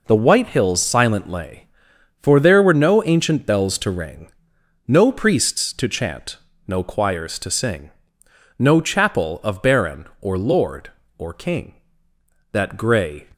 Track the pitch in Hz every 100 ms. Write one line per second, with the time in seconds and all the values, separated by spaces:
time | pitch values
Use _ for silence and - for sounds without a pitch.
0 | - 110 123 226 233 143 95 90 - 123
1 | 120 104 - 87 78 - _ _ _ _
2 | _ _ - 143 160 196 196 151 156 214
3 | 160 165 - 156 - 104 98 - 107 90
4 | 78 71 85 _ _ _ _ _ - 147
5 | 240 - 220 147 - - - - 120 -
6 | 98 64 - - _ _ - 92 92 -
7 | 101 87 80 - 95 - 127 78 73 _
8 | _ _ _ _ _ - 131 165 165 202
9 | 202 - 80 82 107 95 131 135 85 71
10 | 76 _ 101 92 110 170 90 69 - _
11 | _ _ 82 - - 165 - _ _ _
12 | _ _ _ _ _ 104 95 - 113 113
13 | 82 73 -